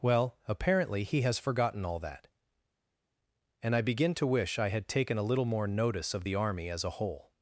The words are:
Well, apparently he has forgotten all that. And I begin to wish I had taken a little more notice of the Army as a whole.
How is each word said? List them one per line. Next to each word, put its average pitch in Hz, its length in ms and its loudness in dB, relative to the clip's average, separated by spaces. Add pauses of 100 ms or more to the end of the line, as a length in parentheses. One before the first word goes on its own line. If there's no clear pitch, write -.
Well, 123 360 4 (100)
apparently 107 560 0
he 143 180 2
has 120 180 2
forgotten 117 460 0
all 87 140 -4
that. 78 280 -10 (1300)
And 117 140 0
I 117 60 4
begin 127 340 2
to 151 100 0
wish 123 320 0
I 104 120 0
had 104 180 -4
taken 123 300 0
a 104 60 0
little 123 220 2
more 110 220 0
notice 101 460 -2
of 95 100 -4
the 95 140 -2
Army 95 340 -2
as 85 140 -6
a 90 80 -2
whole. 90 400 -8 (100)